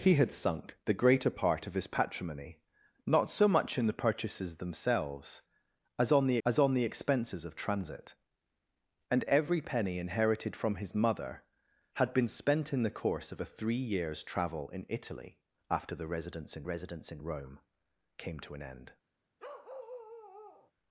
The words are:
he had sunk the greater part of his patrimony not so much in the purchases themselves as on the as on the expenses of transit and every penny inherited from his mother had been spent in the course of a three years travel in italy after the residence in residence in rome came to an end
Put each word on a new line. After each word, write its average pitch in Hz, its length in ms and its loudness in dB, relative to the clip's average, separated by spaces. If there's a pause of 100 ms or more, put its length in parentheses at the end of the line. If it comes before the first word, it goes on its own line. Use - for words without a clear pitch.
he 185 140 8
had 135 160 4
sunk - 540 0
the 104 100 2
greater 127 340 6
part 85 380 2
of 87 80 -10
his 95 100 2
patrimony 78 760 -4 (440)
not 135 240 2
so - 180 6
much 180 300 2
in 120 80 2
the 110 160 0
purchases 95 540 0
themselves 85 880 -2 (560)
as 127 120 4
on 139 140 6
the 131 200 4
as 123 120 4
on 139 140 6
the 123 120 4
expenses 113 600 0
of 82 100 -8
transit 92 600 -4 (960)
and 127 140 4
every 151 340 2
penny 98 380 -2
inherited 107 580 0
from 104 200 -2
his 95 200 -6
mother 98 480 -2 (520)
had 127 180 2
been 120 160 2
spent 147 420 2
in 127 120 0
the 107 140 -2
course 85 360 0
of 85 80 -8
a 85 100 -6
three 117 320 -2
years 87 400 -2
travel 80 460 -4
in 92 180 -8
italy 73 500 -8 (320)
after 85 240 -2
the 80 140 -6
residence 82 480 -4
in 78 120 -8
residence 85 460 -6
in 76 120 -12
rome 69 360 -8 (600)
came 80 220 -8
to - 140 -12
an 71 80 -10
end 64 320 -14 (2000)